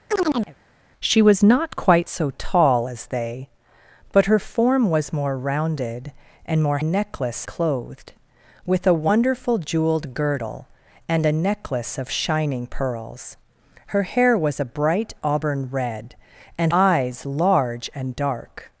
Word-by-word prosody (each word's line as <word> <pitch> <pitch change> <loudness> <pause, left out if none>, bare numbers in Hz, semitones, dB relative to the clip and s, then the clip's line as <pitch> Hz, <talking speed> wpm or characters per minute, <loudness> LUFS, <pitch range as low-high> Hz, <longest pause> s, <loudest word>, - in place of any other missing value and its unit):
She 220 - +4
was 210 -2 +6
not 255 +10 +5
quite 175 -2 +4
so 155 -5 -2
tall 135 -8 +2
as 120 -3 -10
they, 125 +1 -6 0.6
but 195 0 +5
her 215 +1 +5
form 240 +2 +2
was 155 -3 -1
more 140 -3 -2
rounded 140 -2 -4 0.3
and 160 -1 +1
more 145 -1 +1
necklace 160 - -3
clothed, 150 -8 -4 0.5
with 185 +1 -1
a 180 - +7
wonderful 230 +8 +1
jeweled 160 -3 -1
girdle 145 -7 -3 0.4
and 165 -1 0
a 155 - +3
necklace 155 - -3
of 130 0 -6
shining 145 -6 -1
pearls. 120 -4 -7 0.5
Her 200 0 0
hair 245 +4 +3
was 150 -5 -1
a - - 0
bright 155 - -1
auburn 145 -3 -1
red, 120 -3 -5 0.4
and 165 0 +1
eyes 165 -9 +2
large 140 -6 +1
and 130 -2 -6
dark. 140 -3 -5
150 Hz, 130 wpm, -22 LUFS, 130-185 Hz, 0.6 s, a